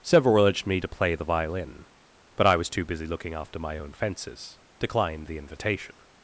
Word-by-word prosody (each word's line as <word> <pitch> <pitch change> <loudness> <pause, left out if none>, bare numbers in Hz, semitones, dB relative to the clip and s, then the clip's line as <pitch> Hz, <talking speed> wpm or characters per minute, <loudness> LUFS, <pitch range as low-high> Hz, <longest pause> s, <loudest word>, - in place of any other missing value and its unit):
Several 125 - +7
urged 100 -3 +3
me 95 -2 0
to 95 - -4
play 90 -3 0
the 80 - -5
violin; 85 +1 -3 0.5
but - - +5
I - - +9
was - - -2
too - - -1
busy 80 -2 -6
looking 85 0 -7
after 80 0 -9
my 80 -1 -6
own 75 -1 -11
fences, - - -7 0.2
declined 80 -1 -1
the 80 - -8
invitation. 70 -2 -5
80 Hz, 190 wpm, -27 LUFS, 80-95 Hz, 0.5 s, I